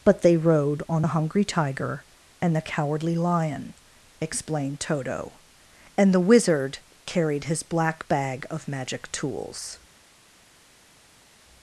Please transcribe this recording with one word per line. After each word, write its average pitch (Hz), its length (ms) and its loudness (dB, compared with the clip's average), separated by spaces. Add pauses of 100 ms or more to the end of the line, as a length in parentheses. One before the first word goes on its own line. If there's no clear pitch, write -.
"But 190 180 6
they 175 160 6
rode 151 520 2
on 160 160 0
the 160 80 0
Hungry 156 360 0
Tiger 135 600 -4 (380)
and 170 120 2
the 156 80 0
Cowardly 156 520 -2
Lion," 165 600 -2 (460)
explained 147 600 -4
Toto, 131 540 -6 (640)
"and 196 160 6
the 185 80 4
Wizard 175 580 4 (280)
carried 151 380 0
his 156 180 -2
Black 165 460 -2
Bag 139 420 0
of - 160 -8
Magic 135 460 -8
Tools." - 680 -8 (1800)